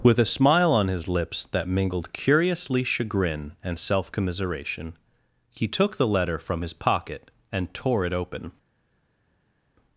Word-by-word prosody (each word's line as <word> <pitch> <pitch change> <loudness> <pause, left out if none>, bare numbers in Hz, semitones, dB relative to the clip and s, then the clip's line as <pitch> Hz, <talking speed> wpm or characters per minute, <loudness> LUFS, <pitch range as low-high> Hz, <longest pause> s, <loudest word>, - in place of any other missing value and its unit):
With 120 -1 +8
a 120 - +5
smile 155 - +5
on 105 -8 +4
his 90 -3 -3
lips 90 -2 -2
that - - -1
mingled 90 -2 -1
curiously 155 -3 +2
chagrin 95 -11 -1
and 90 -2 -5
self 90 0 0
commiseration, 90 -4 -4 0.6
he 110 - -3
took 200 - +1
the 135 -4 +3
letter 90 -5 +1
from 85 +1 -5
his 85 -1 -4
pocket 80 - -2 0.2
and 90 -1 -4
tore 120 -9 0
it 90 - -3
open. 90 0 -6
95 Hz, 145 wpm, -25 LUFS, 85-125 Hz, 0.6 s, With